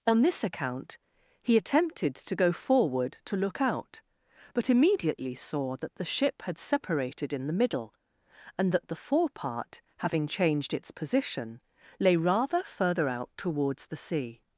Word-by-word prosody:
On 230 +1 +6
this 345 -2 +3
account, 135 - -4 0.5
he 235 - +5
attempted 275 - +2
to - - -5
go 180 -2 +4
forward 150 - +2
to - - -3
look 195 +6 -2
out, 445 - -1 0.5
but 240 +1 0
immediately 245 - +4
saw 130 -1 -3
that 130 - -9
the 185 - -5
ship 280 +11 0
had 175 -3 -5
separated 150 - -1
in 135 -1 -3
the 160 +5 -1
middle, 130 - 0 0.6
and 190 0 +2
that 180 - +1
the 165 - -5
forepart 315 - -2 0.2
having 165 -4 -1
changed 155 -5 +1
its - - -3
position, 155 - -2 0.4
lay 185 -2 +6
rather 225 - +2
further 175 - 0
out 125 -1 -4
towards 145 -7 -2
the 155 - -9
sea. 125 -10 -5
175 Hz, 150 wpm, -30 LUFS, -, 0.6 s, On